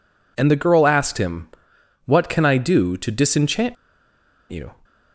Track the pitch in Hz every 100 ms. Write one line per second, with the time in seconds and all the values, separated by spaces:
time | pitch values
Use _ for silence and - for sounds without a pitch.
0 | _ _ _ - 143 147 175 170 147 147
1 | 135 - 92 85 82 _ _ _ _ _
2 | - 156 170 - 147 131 123 175 90 90
3 | - 110 143 151 147 - 240 240 _ _
4 | _ _ _ _ _ 87 62 - _ _
5 | _